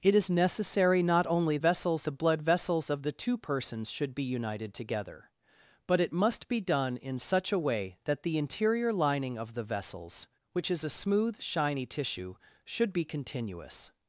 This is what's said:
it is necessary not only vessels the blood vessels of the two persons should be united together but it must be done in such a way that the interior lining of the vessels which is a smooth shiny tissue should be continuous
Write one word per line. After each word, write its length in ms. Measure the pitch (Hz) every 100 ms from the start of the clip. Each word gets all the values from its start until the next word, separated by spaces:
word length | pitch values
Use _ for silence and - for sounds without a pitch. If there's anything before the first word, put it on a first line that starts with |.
it 140 | 190
is 160 | 208 190
necessary 720 | 175 180 - 202 - 185 185
not 240 | 175 170 175
only 300 | 170 165 151
vessels 480 | 160 180 180 160
the 60 | -
blood 300 | 139 160 156
vessels 480 | 151 175 - 165 -
of 140 | 143
the 100 | 139
two 240 | - - 240
persons 540 | - 139 - 113 110
should 240 | - 143
be 80 | 127
united 500 | 131 123 113 107 110
together 580 | - 110 107 95 78 - _ _ _ _ _ -
but 140 | 180
it 120 | 175
must 360 | 175 214 - -
be 120 | 240
done 360 | 185 143 131 123
in 220 | 131 127
such 340 | - 185 -
a 60 | 190
way 400 | 143 113 95 -
that 180 | - 147
the 160 | 175 156
interior 520 | 147 - 214 233 233
lining 460 | 208 147 143 131 117
of 160 | 113
the 100 | 117
vessels 640 | 107 104 - 90 85 - - _ _
which 180 | 180 165
is 120 | 175
a 60 | 156
smooth 500 | - 202 202 226 214
shiny 440 | - 175 147 143
tissue 520 | 127 - 135 - 92 92 - _
should 260 | - - 233
be 140 | 175
continuous 840 | 151 147 131 131 113 85 71 - - _